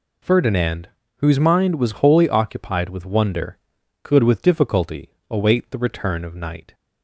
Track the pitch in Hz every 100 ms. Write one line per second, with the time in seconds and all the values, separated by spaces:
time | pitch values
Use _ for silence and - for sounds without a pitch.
0 | _ _ - 185 131 95 82 82 85 _
1 | _ _ 147 139 156 175 190 156 120 104
2 | 143 160 170 110 110 - - 90 90 92
3 | 92 107 104 87 90 - _ _ _ _
4 | - 143 117 113 180 160 143 98 85 76
5 | - _ _ 107 107 123 _ 120 120 -
6 | 95 85 85 85 82 82 _ _ _ _